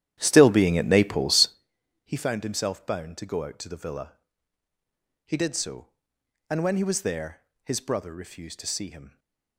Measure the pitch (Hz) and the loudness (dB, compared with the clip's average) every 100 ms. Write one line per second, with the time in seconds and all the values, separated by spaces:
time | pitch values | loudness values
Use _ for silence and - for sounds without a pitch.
0 | _ _ - 156 131 104 92 85 76 98 | _ _ 6 8 10 8 4 2 4 4
1 | 101 - 69 - - _ _ _ _ _ | 4 0 0 2 2 _ _ _ _ _
2 | _ 147 135 113 107 104 101 92 - 98 | _ -6 -4 -4 -6 -4 -4 -6 -6 -6
3 | 80 82 101 90 73 - 85 85 85 69 | -6 -14 -8 -6 -8 -12 -14 -10 -10 -10
4 | 67 _ _ _ _ _ _ _ _ _ | -12 _ _ _ _ _ _ _ _ _
5 | _ _ _ 151 165 - - 65 - _ | _ _ _ -4 -4 -4 -8 -10 -18 _
6 | _ _ _ _ _ 156 175 196 196 185 | _ _ _ _ _ -4 -2 -2 -2 -2
7 | 98 82 78 - _ _ - 123 - 113 | -4 -6 -8 -14 _ _ -8 -6 -4 -6
8 | 90 82 87 - 82 - - - 95 80 | -6 -14 -14 -16 -16 -12 -10 -8 -10 -14
9 | 69 _ _ _ _ | -20 _ _ _ _